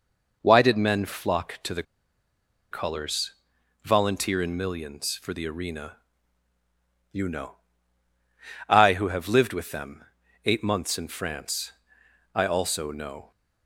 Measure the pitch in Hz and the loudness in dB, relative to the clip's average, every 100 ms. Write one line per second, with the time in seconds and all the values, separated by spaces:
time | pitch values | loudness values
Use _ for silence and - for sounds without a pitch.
0 | _ _ _ _ 98 113 123 107 107 101 | _ _ _ _ 8 8 8 4 2 2
1 | 95 - 98 87 - - - 87 - _ | -2 -4 0 0 -2 -12 -8 -8 -8 _
2 | _ _ _ _ _ _ _ - 85 80 | _ _ _ _ _ _ _ -8 -6 -4
3 | 76 - - _ _ _ _ _ - 107 | -6 -6 -6 _ _ _ _ _ 2 2
4 | 101 98 - 95 87 90 95 85 76 73 | 2 -2 -2 -2 -2 -2 -4 -6 -10 -10
5 | - - - 85 78 78 90 78 73 - | -8 -8 -8 -8 -8 -6 -8 -8 -12 -16
6 | _ _ _ _ _ _ _ _ _ _ | _ _ _ _ _ _ _ _ _ _
7 | _ 98 95 76 67 - _ _ _ _ | _ -6 -4 -4 -10 -14 _ _ _ _
8 | _ _ _ _ - - - 107 104 92 | _ _ _ _ -20 -18 4 8 8 6
9 | 98 90 90 120 123 90 - 76 69 71 | -2 -2 2 4 4 -2 -8 -10 -10 -16
10 | - _ _ _ 117 113 104 101 80 - | -20 _ _ _ -2 0 0 -2 -2 -6
11 | 82 - 90 73 - - - _ _ _ | -8 -6 -6 -6 -8 -8 -8 _ _ _
12 | _ _ _ - 95 87 87 - 76 73 | _ _ _ -2 0 0 0 -4 -6 -8
13 | 73 71 - _ _ _ | -10 -12 -18 _ _ _